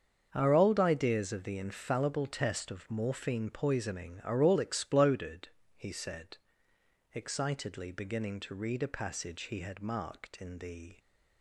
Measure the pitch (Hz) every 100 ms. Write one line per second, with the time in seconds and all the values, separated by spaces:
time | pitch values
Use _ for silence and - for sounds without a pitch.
0 | _ _ _ 135 139 147 202 208 180 147
1 | 127 110 95 101 92 98 95 - - 127
2 | 143 143 135 - 120 101 - 95 - 110
3 | 117 127 - 120 107 - 147 131 110 92
4 | 85 90 98 123 156 190 117 - - 143
5 | 143 123 80 87 - - _ - 104 87
6 | - 95 87 - _ _ _ _ _ _
7 | _ 117 - - 139 139 104 95 90 87
8 | 98 113 107 98 - 98 110 123 139 -
9 | 98 - 90 82 - 101 90 95 104 117
10 | 82 - - - 92 90 87 85 85 -
11 | _ _ _ _